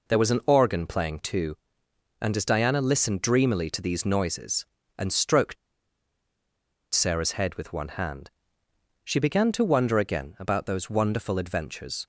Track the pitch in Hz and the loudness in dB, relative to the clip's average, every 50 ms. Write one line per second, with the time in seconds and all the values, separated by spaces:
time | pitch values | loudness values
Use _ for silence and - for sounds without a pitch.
0 | _ _ 113 110 113 110 120 127 - - 143 139 127 107 - 85 82 - - 92 | _ _ 2 4 4 4 2 2 4 4 6 6 6 4 2 -2 -4 -2 -2 -2
1 | 85 78 78 78 - - - 95 82 78 78 _ _ _ _ _ _ _ _ _ | -2 -2 -4 -6 -8 -4 -2 -2 -2 -2 -6 _ _ _ _ _ _ _ _ _
2 | _ _ _ _ - 107 104 107 98 - 113 107 117 123 139 143 135 127 139 127 | _ _ _ _ -4 -2 -2 -2 0 0 2 2 2 2 2 0 2 0 0 0
3 | - 117 101 90 - 117 120 131 131 127 110 87 82 80 - - 90 90 87 87 | 0 -2 -2 -2 0 2 4 4 4 2 2 0 -2 -4 -6 -4 -4 -4 -4 -2
4 | - 98 98 98 95 85 - - - 53 - - - _ _ _ _ _ _ - | 0 0 2 2 0 -2 -4 -8 -8 -6 -8 -8 -8 _ _ _ _ _ _ -6
5 | 98 95 - - - - 156 143 101 - - _ _ _ _ _ _ _ _ _ | -6 -2 -2 -2 0 4 2 2 2 0 -6 _ _ _ _ _ _ _ _ _
6 | _ _ _ _ _ _ _ _ _ _ _ _ _ _ _ _ _ _ - - | _ _ _ _ _ _ _ _ _ _ _ _ _ _ _ _ _ _ -2 0
7 | - 95 85 82 82 - - - 98 90 - - 80 - - 78 76 76 - - | 0 2 0 0 -2 -2 -2 -2 -2 -2 -4 -6 -10 -8 -6 -6 -6 -6 -6 -6
8 | 92 78 71 69 71 - _ _ _ _ _ _ _ _ _ _ _ _ _ _ | -6 -6 -6 -10 -14 -20 _ _ _ _ _ _ _ _ _ _ _ _ _ _
9 | _ - - 151 139 147 - 196 220 233 214 - 233 185 151 127 127 117 113 107 | _ -4 -2 0 0 2 2 2 2 2 2 2 2 4 4 4 4 4 2 2
10 | 101 - 98 76 67 73 - - 95 101 98 98 - - 95 95 - - 107 107 | 2 2 -2 -4 -4 -8 -12 -8 -2 0 0 0 0 -2 -4 -4 -4 -2 0 2
11 | 107 107 107 113 - - 98 92 90 - - 87 78 - - - - 69 - - | 2 2 0 -2 -2 -2 -2 -2 -2 -2 -4 -4 -4 -6 -12 -12 -10 -10 -10 -8
12 | - | -8